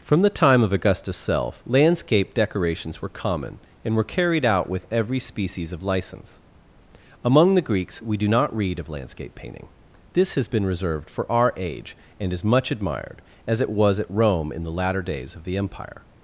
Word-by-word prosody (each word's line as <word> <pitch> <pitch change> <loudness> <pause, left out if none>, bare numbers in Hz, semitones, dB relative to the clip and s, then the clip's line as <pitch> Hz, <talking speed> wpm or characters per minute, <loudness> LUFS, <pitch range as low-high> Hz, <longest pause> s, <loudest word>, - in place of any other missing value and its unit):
From 150 +6 +3
the 205 - +7
time 135 - +6
of 100 -3 0
Augustus 95 - +1
self - - -2
landscape 135 - +3
decorations 85 -7 -2
were - - -5
common, - - -5 0.3
and 110 -1 0
were 110 - +3
carried 170 - +1
out 100 -8 +2
with 95 +1 -6
every 115 +3 0
species 95 -8 -4
of 90 0 -9
license. 95 -1 -5 0.8
Among 150 +10 +7
the 185 - +5
Greeks 100 - -3
we 110 -2 -3
do 105 +1 0
not 110 +1 +2
read 95 -5 -2
of - - -10
landscape 70 -5 -11
painting. - - -15 0.5
This 185 +2 +3
has 130 -5 0
been 110 -5 0
reserved 85 -5 -3
for - - -6
our 120 +1 +4
age, 90 -5 -8 0.2
and 95 -3 -3
is 90 - -4
much 125 +4 +3
admired, 95 -7 -5 0.2
as 115 +2 0
it 130 - 0
was 105 -1 +3
at 105 - -4
Rome 95 -7 +2
in 80 - -7
the 80 - -6
latter 95 +3 -1
days 70 -8 -7
of 85 - -16
the 90 +2 -4
empire. 100 -1 -7
105 Hz, 190 wpm, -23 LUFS, 90-120 Hz, 0.8 s, the